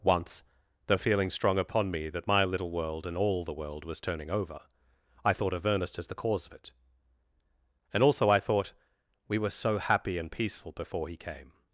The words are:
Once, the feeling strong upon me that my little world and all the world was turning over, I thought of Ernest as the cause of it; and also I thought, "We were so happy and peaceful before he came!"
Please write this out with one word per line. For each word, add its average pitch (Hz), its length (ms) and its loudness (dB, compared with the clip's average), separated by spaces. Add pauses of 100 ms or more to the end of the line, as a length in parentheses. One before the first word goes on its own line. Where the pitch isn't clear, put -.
Once, 90 380 2 (460)
the 101 100 4
feeling 98 320 2
strong 98 300 2
upon 98 320 0
me 78 180 -4
that 87 180 -6
my 101 160 4
little 90 280 -2
world 80 340 -4
and 85 100 -4
all 92 300 0
the 80 80 -6
world 76 320 -8
was 80 160 -8
turning 78 300 -6
over, 87 300 -4 (640)
I 101 100 4
thought 95 200 0
of 87 120 -6
Ernest 98 340 0
as 82 80 -8
the 95 100 -12
cause 107 300 -2
of - 80 -20
it; - 180 -20 (1200)
and 101 100 2
also 135 280 6
I 101 100 6
thought, 101 320 0 (560)
"We 107 100 0
were 107 120 0
so 107 280 0
happy 98 400 0
and 82 140 -6
peaceful 101 400 -6
before 82 380 -6
he 85 80 -10
came!" 67 340 -14 (220)